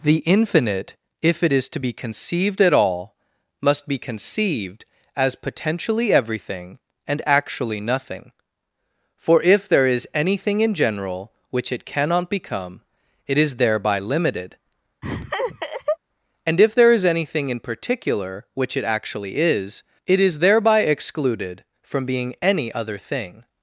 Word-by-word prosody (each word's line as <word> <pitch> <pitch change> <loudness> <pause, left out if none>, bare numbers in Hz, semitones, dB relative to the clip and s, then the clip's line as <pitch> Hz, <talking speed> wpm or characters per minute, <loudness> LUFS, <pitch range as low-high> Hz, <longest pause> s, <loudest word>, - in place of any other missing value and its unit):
The 155 +1 +3
infinite, 160 - +2 0.3
if 170 +1 +1
it 165 -4 +3
is 130 -2 +2
to 160 - -5
be 130 -4 -4
conceived 175 - +2
at 180 -3 +6
all, 95 -4 +1 0.4
must 145 0 +2
be 140 -1 -3
conceived 120 - 0 0.3
as 135 -1 +1
potentially 210 - -2
everything 100 -5 -1 0.3
and 145 +1 -2
actually 140 -6 +1
nothing; 125 +5 -5 0.9
for 165 0 +3
if 195 +3 +4
there 130 -8 +4
is 125 -1 +2
anything 195 +6 0
in 220 -1 +2
general 100 - -2 0.2
which 125 0 -2
it 125 - -5
cannot 170 +5 -1
become, 95 - -6 0.4
it 140 +1 -1
is 150 -4 +4
thereby 110 -4 +1
limited; 140 - -3 1.9
and 165 +3 +1
if 215 +1 +6
there 235 0 +7
is 225 -5 +4
anything 160 -4 0
in 120 -2 -4
particular 110 - -4
which 130 0 -3
it 135 - -2
actually 105 -3 -4
is, 105 - 0 0.2
it 190 +1 +4
is 185 -6 +3
thereby 220 +4 +5
excluded 130 - -1 0.2
from 135 -2 -4
being 125 -1 -4
any 175 -11 +1
other 110 -3 -6
thing. 110 -1 -8
140 Hz, 135 wpm, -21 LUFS, 110-175 Hz, 1.9 s, there